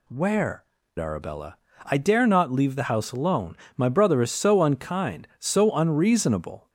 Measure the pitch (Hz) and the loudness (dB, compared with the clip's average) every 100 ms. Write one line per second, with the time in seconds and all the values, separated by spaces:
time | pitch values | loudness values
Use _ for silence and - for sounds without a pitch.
0 | _ 123 190 214 131 - _ _ _ - | _ -4 0 0 -2 -6 _ _ _ -8
1 | 78 78 76 76 76 - _ _ - 143 | -6 -6 -8 -10 -12 -16 _ _ -4 -2
2 | 143 226 247 190 156 127 139 131 120 113 | 2 2 4 4 2 0 0 -2 -2 -2
3 | - 123 165 156 90 - - - 123 127 | -2 -4 -2 -2 -4 -12 -14 -2 0 2
4 | 208 135 117 - 202 208 151 135 - 180 | 4 2 0 0 2 4 4 0 -4 -6
5 | 160 87 - _ - 190 214 143 165 151 | -6 -8 -16 _ -2 2 2 2 0 2
6 | 202 233 - 98 - 95 _ | 2 2 2 -2 -4 -16 _